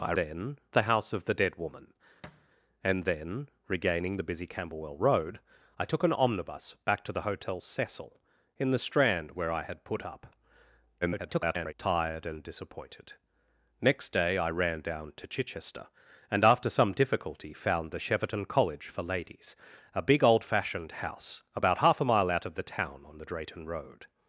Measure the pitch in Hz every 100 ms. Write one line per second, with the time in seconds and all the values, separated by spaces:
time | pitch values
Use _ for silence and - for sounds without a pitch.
0 | - 87 78 80 117 143 _ 120 107 113
1 | - 101 - 104 92 - 80 67 - _
2 | _ _ - _ _ _ _ _ 95 95
3 | 90 80 80 110 147 _ - 92 92 85
4 | 90 98 85 85 90 - 85 78 80 71
5 | 120 113 80 107 _ _ _ - 90 160
6 | 170 143 127 98 80 73 - - - 101
7 | - 90 101 95 - 92 - - 117 -
8 | - _ _ _ _ _ 135 127 - 151
9 | 131 90 76 78 82 80 78 90 - 110
10 | 90 - - _ _ _ _ _ _ _
11 | 87 90 87 - 85 87 80 80 101 85
12 | 80 80 82 78 - - - - 65 -
13 | - - _ _ _ _ _ _ 123 143
14 | - 98 87 92 82 85 87 80 85 78
15 | 78 - - - 127 82 - - - _
16 | - - _ 101 107 123 113 - 110 95
17 | 135 107 - 73 78 73 104 85 80 85
18 | - 107 110 107 98 139 95 73 - -
19 | 85 92 - - - - - - - 98
20 | 85 143 123 113 - 107 - 92 80 -
21 | 82 - - - _ - 101 90 160 156
22 | 131 110 92 85 92 80 - - 82 69
23 | 69 76 78 82 78 87 80 82 73 57
24 | - _